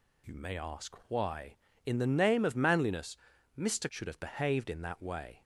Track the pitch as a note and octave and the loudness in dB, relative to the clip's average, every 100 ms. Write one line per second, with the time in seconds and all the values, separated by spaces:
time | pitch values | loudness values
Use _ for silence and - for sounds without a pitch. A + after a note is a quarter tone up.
0 | _ _ - C#2+ E2+ F2+ D#2+ D2+ - - | _ _ -14 -10 -6 -4 -6 -8 -12 -16
1 | - A#2 F#2+ D#2 C#2 - _ _ - A#2+ | -4 0 0 -4 -10 -16 _ _ -2 2
2 | B2 C#3+ G3 A#3 F#3+ A#2+ D3 E3+ B2 F2 | 4 6 6 6 2 4 4 4 4 0
3 | - - - _ _ - G3+ - - - | -6 -14 -20 _ _ -4 -2 -2 -4 -6
4 | - - F2 - C#3+ C3+ A2+ D#2+ E2+ F2+ | -8 -8 -10 -2 2 2 0 -4 -6 -6
5 | F2+ F2 C2 B1 | -6 -6 -8 -14